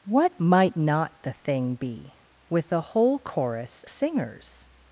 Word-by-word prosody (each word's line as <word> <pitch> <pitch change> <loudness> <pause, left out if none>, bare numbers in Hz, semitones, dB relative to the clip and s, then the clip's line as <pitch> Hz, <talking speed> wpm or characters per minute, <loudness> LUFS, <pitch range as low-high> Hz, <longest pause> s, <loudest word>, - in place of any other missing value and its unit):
What 280 - +3
might 180 0 +5
not 160 +1 0
the 135 - -5
thing 130 -3 -2
be 120 -2 -9 0.3
with 170 0 -1
a 170 - +2
whole 235 +10 +3
chorus 120 - -5
singers? 285 -1 -4
165 Hz, 135 wpm, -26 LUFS, 135-220 Hz, 0.3 s, might